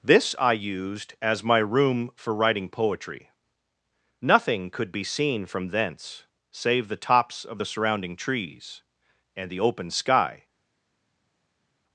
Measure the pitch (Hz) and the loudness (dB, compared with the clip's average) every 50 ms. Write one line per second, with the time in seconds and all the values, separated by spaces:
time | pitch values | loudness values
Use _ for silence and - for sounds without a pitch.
0 | - 113 160 233 - - - - 131 123 117 107 101 101 98 95 95 95 104 107 | 8 8 8 8 8 2 -2 2 2 2 2 2 -2 -6 -6 -4 -6 -6 -8 -8
1 | - - - _ - 110 110 107 113 117 117 113 107 101 110 135 143 135 127 120 | -12 -14 -12 _ 0 0 0 0 2 4 4 4 4 2 2 2 2 4 2 0
2 | 120 120 _ - - 117 107 107 110 113 110 101 92 90 - - 113 107 95 - | -4 -6 _ -10 -6 -4 0 2 2 2 2 0 -4 -6 -4 -2 0 0 0 -4
3 | - 90 73 62 - _ _ _ _ _ _ _ _ _ _ _ _ _ _ _ | -8 -12 -14 -14 -16 _ _ _ _ _ _ _ _ _ _ _ _ _ _ _
4 | _ _ _ _ 120 139 196 233 - 151 120 98 90 90 - - 117 95 85 107 | _ _ _ _ 2 4 4 4 4 0 -2 -2 -4 -8 -6 -6 -6 -4 -4 -6
5 | 92 - - - 147 147 127 107 95 - - 95 92 90 87 107 110 87 - - | -6 -6 -4 -2 -2 -2 -2 -4 -6 -6 -6 -6 -6 -2 -2 -2 -2 -2 -6 -10
6 | - - - - - _ _ _ _ _ - - - 120 123 127 113 101 107 - | -16 -16 -18 -18 -20 _ _ _ _ _ -16 -4 0 0 0 0 0 -4 -8 -8
7 | - - 123 123 120 - - - - - 113 98 101 - - 110 110 110 107 104 | 2 4 4 4 4 2 -8 -14 -12 -12 -8 -8 -8 -6 -2 -2 0 0 0 0
8 | 90 87 85 - - - 131 120 95 78 - - - - - - _ _ _ _ | -2 -6 -8 -6 -4 -4 -4 -4 -4 -8 -12 -18 -18 -20 -20 -20 _ _ _ _
9 | _ _ _ _ _ _ _ 95 95 90 92 92 104 120 - - 92 85 - - | _ _ _ _ _ _ _ -10 -8 -6 -2 2 2 2 2 0 -8 -6 -6 -4
10 | - - 131 123 90 64 57 - _ _ _ _ _ _ _ _ _ _ _ _ | 2 4 4 4 4 2 -4 -14 _ _ _ _ _ _ _ _ _ _ _ _
11 | _ _ _ _ _ _ _ _ _ _ _ _ _ _ _ _ _ _ | _ _ _ _ _ _ _ _ _ _ _ _ _ _ _ _ _ _